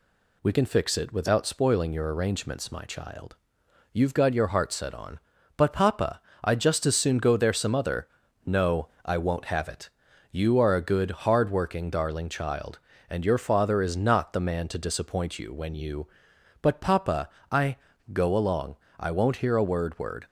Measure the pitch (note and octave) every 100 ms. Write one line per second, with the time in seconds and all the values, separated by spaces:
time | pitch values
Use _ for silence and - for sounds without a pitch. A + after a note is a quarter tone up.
0 | _ _ _ _ G#2 D3 B2+ G#2 - -
1 | E2+ G2+ F2 A2 - - C3 G#2 E2 D#2+
2 | D#2 D#2 F#2+ G2 D2+ - - D#2+ - -
3 | - - - - _ _ _ _ _ -
4 | C3+ C#3+ C3+ A#2+ G2+ F#2+ E2+ - C#2 A#1+
5 | G1+ - _ _ _ - D3 - G3+ -
6 | - - _ - - A#2 D#3 D#3+ C#3+ -
7 | C#3+ B2+ A#2+ A#2 A2+ - A2+ C3 B2+ A#1+
8 | - _ _ _ - F#2+ F2+ E2+ D#2 _
9 | - F2 F2 F2 - D#2+ D2+ - - _
10 | _ _ _ F2+ G#2+ B2 A2+ F#2 E2 G2
11 | F#2 F2+ A2 A#2 A2 F#2+ F2 E2+ E2+ E2
12 | D#2+ D#2+ E2 - D#2 C#2+ - - _ -
13 | _ F2 F2 B2 - G#2 G#2 G#2 F#2 F2
14 | G#2+ A2 - F#2+ F2+ E2+ E2 E2+ E2 -
15 | E2 F2+ E2+ - A1 D2 D#2+ D#2 D#2 D2
16 | D2+ _ _ _ _ _ D3+ - - F#3+
17 | F#3+ D#2 C#2+ _ _ C#3 C#3 B2+ _ _
18 | - F#2+ F2 G2+ G2+ E2+ C#2 C#2+ _ -
19 | D#2+ E2+ A#2+ C3 B2+ A#2 G2 F2 E2+ -
20 | A1+ G1+ -